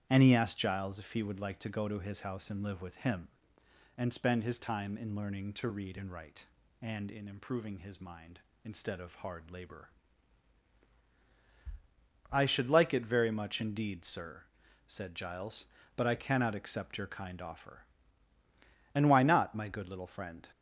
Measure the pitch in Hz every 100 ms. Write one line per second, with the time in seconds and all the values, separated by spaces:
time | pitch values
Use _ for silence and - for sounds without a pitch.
0 | _ 131 131 120 110 - 107 95 98 98
1 | 98 117 104 98 101 95 110 104 104 104
2 | 98 98 98 95 - 101 101 92 92 -
3 | 131 95 80 _ _ _ _ _ _ -
4 | 120 - 123 120 110 120 - 107 101 107
5 | 117 104 101 98 101 101 120 101 95 92
6 | 98 87 78 - - _ _ _ 117 107
7 | 101 107 101 101 - 123 110 95 95 95
8 | 92 85 82 87 _ _ 110 104 - 92
9 | 87 - 98 85 80 90 87 80 - _
10 | _ _ _ _ _ _ _ _ _ _
11 | _ _ _ _ _ _ - - _ _
12 | _ _ _ 135 139 - 123 156 170 131
13 | 113 120 113 107 104 - 110 104 107 90
14 | 82 - 82 65 - _ _ _ - -
15 | 95 85 90 90 104 - - - - -
16 | 120 117 - 135 117 101 - - 92 -
17 | 98 - 95 87 87 80 - - _ _
18 | _ _ _ _ _ _ - _ _ 143
19 | 147 135 131 165 98 107 107 98 90 92
20 | 90 - 90 82 - _